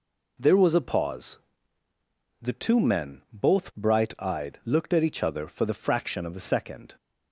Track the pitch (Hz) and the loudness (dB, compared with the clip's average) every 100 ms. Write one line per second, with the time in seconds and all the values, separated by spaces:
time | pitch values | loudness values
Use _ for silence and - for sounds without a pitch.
0 | _ _ _ _ 131 196 180 160 - 98 | _ _ _ _ 4 6 6 4 2 0
1 | 71 65 - - _ _ _ _ _ _ | 0 -6 -12 -16 _ _ _ _ _ _
2 | _ _ _ _ 117 - - 240 143 92 | _ _ _ _ -8 -4 0 2 2 0
3 | 71 69 _ 104 143 190 - - 107 110 | -2 -12 _ -2 0 0 -2 -4 2 2
4 | 113 - 95 80 71 - 117 151 - 170 | 0 -4 -6 -6 -8 -10 -2 -2 2 0
5 | 156 - 85 76 78 - 107 107 - 120 | 0 -2 -4 -4 -10 -4 -4 -2 -2 -2
6 | - 98 85 90 - 113 - 64 - - | -2 -6 -6 -6 -2 -2 -4 -16 -18 -20
7 | _ _ _ | _ _ _